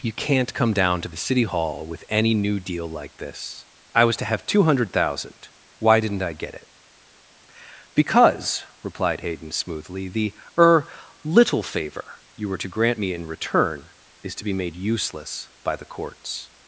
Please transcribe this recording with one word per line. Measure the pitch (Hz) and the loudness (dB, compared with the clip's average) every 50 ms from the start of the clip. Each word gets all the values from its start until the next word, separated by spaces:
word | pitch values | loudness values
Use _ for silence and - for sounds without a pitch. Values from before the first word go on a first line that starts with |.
| - | -4
You | 113 - | -4 -4
can't | - - - 139 131 123 - - | -4 -2 0 2 2 0 -2 0
come | - 120 113 104 | 0 0 2 4
down | 98 92 90 90 87 | 2 2 2 2 0
to | 85 85 | -4 -8
the | 80 | -8
City | - - - 131 127 117 | -8 -4 0 2 2 2
Hall | 95 - 85 82 80 73 73 78 | 2 0 -2 -2 -2 -4 -6 -8
with | 80 85 - - - | -8 -8 -10 -6 -2
any | 107 107 110 113 113 | 0 2 4 4 4
new | 107 101 104 104 101 | 2 2 0 0 -2
deal | 90 90 87 85 82 82 | -2 -4 -6 -4 -4 -6
like | 80 76 73 71 _ | -6 -8 -10 -12 _
this. | - 78 71 - - - - - - - _ _ - _ _ - | -12 -12 -10 -10 -12 -14 -14 -14 -16 -20 _ _ -20 _ _ 4
I | 117 120 | 4 4
was | 117 110 | 4 4
to | - - | -2 -2
have | - 117 101 - | -2 -2 -4 -2
two | - - 208 175 | 0 2 4 4
hundred | 160 147 127 117 92 | 4 4 2 0 0
thousand. | - 98 85 76 71 69 - - - - - - - - _ _ - | 0 0 0 0 -2 -6 -10 -12 -16 -20 -20 -20 -20 -20 _ _ -10
Why | _ 110 110 110 110 | _ 4 6 6 6
didn't | 110 107 101 95 95 | 4 0 -2 -2 -4
I | 85 80 | -4 -4
get | 80 82 71 - | -8 -10 -10 -10
it?" | - - _ _ _ _ _ _ _ _ _ _ _ _ _ - _ - - - - - - - - - - _ | -16 -20 _ _ _ _ _ _ _ _ _ _ _ _ _ -20 _ -20 -20 -20 -20 -20 -20 -20 -20 -20 0 _
"Because," | - 151 - - 233 247 - - - - - - - - - - _ | 2 2 4 6 6 6 6 6 2 -4 -6 -6 -6 -8 -12 -20 _
replied | - 98 - - 98 87 82 - | -12 -10 -4 0 0 0 0 -2
Hayden | - 87 82 78 80 78 | -4 -6 -6 -6 -8 -8
smoothly, | - - - - 82 78 78 - 90 95 95 | -6 -6 -6 -6 -8 -8 -8 -8 -8 -8 -8
"the | 92 95 110 110 104 - - - - - | -4 -2 -2 -2 -2 -4 -8 -20 -4 4
er | - 170 170 170 156 143 - - - - - - - - | 6 8 8 8 6 2 -2 -16 -20 -20 -20 -20 -10 -6
little | 151 165 226 240 - - 117 | 4 6 6 6 6 4 -2
favor | 95 - - 90 78 76 - - - - - - - - _ | -2 -4 -6 -6 -6 -6 -8 -10 -12 -12 -20 -20 -20 -20 _
you | - 104 98 | -6 -4 -4
were | 95 | -4
to | 87 - 95 87 | -4 -6 -6 -2
grant | 107 113 117 120 | 0 0 0 2
me | 107 104 92 | 0 -2 -2
in | 90 85 85 | -2 -4 -6
return | 78 80 - - - - 180 120 82 78 71 69 - - - - - _ - | -8 -8 -10 -8 0 2 2 2 2 -2 -8 -12 -18 -20 -20 -20 -20 _ -14
is | - 92 - | -12 -12 -12
to | - 104 | -6 -6
be | 104 | -4
made | 95 95 92 85 80 | -2 -2 -4 -4 -6
useless | 87 95 107 113 107 - - - 76 76 - - - - - - - _ | -4 -2 -2 -2 -2 -2 -6 -8 -10 -12 -10 -12 -12 -14 -16 -20 -6 _
by | 82 78 | -4 -4
the | 76 - - | -4 -8 -14
courts." | - - 80 73 - - - - - - - - - _ - | -10 -8 -8 -8 -10 -12 -14 -12 -12 -12 -14 -18 -20 _ -20